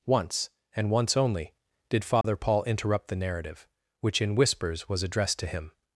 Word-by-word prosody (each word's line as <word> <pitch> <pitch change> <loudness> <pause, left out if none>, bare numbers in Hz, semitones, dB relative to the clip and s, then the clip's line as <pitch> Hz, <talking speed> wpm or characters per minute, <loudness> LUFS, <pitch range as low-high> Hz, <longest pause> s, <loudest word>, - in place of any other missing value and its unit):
Once, - - +2 0.3
and 110 -1 0
once 115 +2 +3
only, 120 - +1 0.4
did 110 - +1
Father 115 -2 +2
Paul 105 +1 +2
interrupt 105 -3 -1
the 105 - -3
narrative, 85 -4 -6 0.3
which 110 +1 +1
in 105 -1 0
whispers 90 -11 +2
was 95 -2 -1
addressed 100 +1 +1
to 90 - -4
him. 80 -2 -8
105 Hz, 170 wpm, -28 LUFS, 90-110 Hz, 0.4 s, once